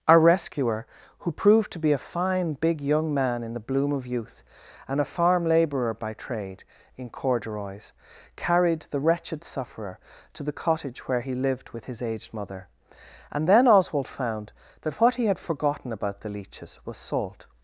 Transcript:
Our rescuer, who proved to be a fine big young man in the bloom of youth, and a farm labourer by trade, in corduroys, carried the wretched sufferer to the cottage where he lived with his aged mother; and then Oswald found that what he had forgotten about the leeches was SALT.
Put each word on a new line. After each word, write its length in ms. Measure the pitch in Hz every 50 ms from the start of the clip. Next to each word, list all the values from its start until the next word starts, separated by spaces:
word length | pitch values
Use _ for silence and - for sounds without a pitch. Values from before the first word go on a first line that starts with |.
| _
Our 120 | - 165 165
rescuer, 680 | 160 165 175 190 - - - 147 131 117 107 110 113 _ - - - - _ _
who 120 | - 170
proved 400 | 147 - - 208 214 220 208 - -
to 60 | 165
be 120 | 156 151
a 180 | 147 131 - -
fine 440 | - 170 180 190 185 185 180 165 147
big 280 | - - 165 170 147
young 320 | 143 139 147 156 160 156 147
man 300 | 139 135 123 120 120 117
in 100 | 113 117
the 140 | 117 107
bloom 240 | - 131 135 139 143
of 160 | 147 139 127
youth, 360 | 127 123 120 113 - - - _ _ - - - - - - -
and 120 | - 135 143
a 60 | 143
farm 400 | - - - 170 175 180 175 170
labourer 480 | 165 160 165 165 151 143 135 123 117 110
by 220 | - 113 110 110
trade, 480 | - - - 127 110 101 95 95 - - _ - - - _ _
in 140 | - 127 117
corduroys, 800 | - - - 135 127 117 113 113 107 107 101 98 98 104 - - _ _ _ - - - - - _
carried 460 | - - - 175 175 180 170 165 160 - _
the 100 | - 139
wretched 440 | 139 160 170 165 - - 160 147 -
sufferer 560 | - - 143 123 - - - 107 95 92 - _ - - - - _ _
to 80 | -
the 160 | 143 147 143
cottage 500 | - - 170 160 - - 135 120 - -
where 140 | - 131 123
he 140 | 120 135 127
lived 380 | 127 131 135 131 120 - -
with 120 | - 117 -
his 180 | - 123 -
aged 320 | 127 113 113 110 - - -
mother; 360 | 107 104 - 98 95 98 _ _ _ _ _ - - - - - - - -
and 160 | - 147 156
then 220 | 156 196 233 262
Oswald 400 | 254 214 196 170 - - 143 131
found 460 | - - - 131 117 110 107 107 - _ _ - - - _
that 200 | - 156 143 -
what 140 | 226 247 240
he 100 | - 240
had 140 | 214 190 -
forgotten 520 | - - 156 - - 143 147 - - 123
about 300 | 113 - 110 101 101 -
the 80 | - 107
leeches 500 | 101 104 98 - - - 107 - - - -
was 100 | 113 117
SALT. 520 | - - - 156 131 107 95 98 _ - _ _ _